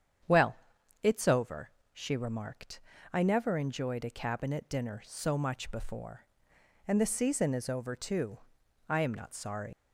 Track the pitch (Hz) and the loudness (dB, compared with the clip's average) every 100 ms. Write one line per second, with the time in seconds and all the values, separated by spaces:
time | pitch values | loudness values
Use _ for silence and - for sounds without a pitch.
0 | _ _ - 170 120 - - _ _ _ | _ _ 6 6 6 0 -20 _ _ _
1 | 208 220 - 127 117 76 - _ _ - | 2 4 4 4 2 -8 -12 _ _ -14
2 | - 135 120 113 107 - - - - - | -2 -2 0 -4 -6 -12 -16 -18 -18 -20
3 | - 180 180 220 233 170 139 127 131 123 | -6 2 4 4 2 0 -2 -2 -2 -2
4 | 120 - 120 117 135 147 - 135 120 104 | -6 -6 -4 -2 -2 -4 -4 -4 -4 -8
5 | - - 156 143 139 127 - 113 - 117 | -12 -4 -2 0 -2 -4 -6 -6 -6 -6
6 | 113 110 _ _ _ _ _ _ - 208 | -10 -14 _ _ _ _ _ _ 0 2
7 | 220 - 247 285 156 131 127 127 123 123 | 2 2 0 2 2 0 -2 -4 -4 -8
8 | - 190 113 104 - _ _ _ - 156 | -4 -2 -2 -6 -18 _ _ _ -4 0
9 | 147 107 - - 104 104 104 - _ | 0 -2 -8 -10 -6 -6 -8 -12 _